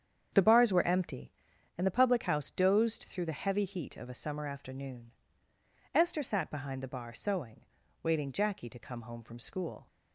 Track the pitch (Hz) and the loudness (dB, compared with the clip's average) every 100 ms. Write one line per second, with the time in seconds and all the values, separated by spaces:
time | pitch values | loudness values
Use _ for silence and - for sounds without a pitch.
0 | _ _ _ - 185 233 240 180 156 185 | _ _ _ 4 6 6 6 2 2 0
1 | 175 127 123 _ _ _ _ - 190 240 | -2 -8 -12 _ _ _ _ -2 0 4
2 | 254 240 - 151 - - 185 202 226 - | 4 4 2 -2 -2 2 4 4 2 -2
3 | - - 165 147 196 196 196 190 127 - | -8 -6 -4 -2 -2 0 -2 -4 -6 -8
4 | 123 123 156 147 147 139 - 131 139 123 | -8 -6 -4 -4 -4 -6 -8 -8 -8 -10
5 | 117 _ _ _ _ _ _ _ _ 294 | -14 _ _ _ _ _ _ _ _ 2
6 | 339 311 - 202 151 143 139 131 127 127 | 2 2 0 0 -2 -4 -4 -6 -4 -6
7 | 117 - - 190 117 110 _ _ _ _ | -6 -4 -2 -2 -4 -12 _ _ _ _
8 | 160 160 139 131 208 - 120 123 - 120 | 0 0 0 0 0 -2 -10 -10 -8 -8
9 | 117 117 113 120 - 185 170 107 - _ | -6 -10 -10 -8 -6 -4 -4 -6 -14 _
10 | _ | _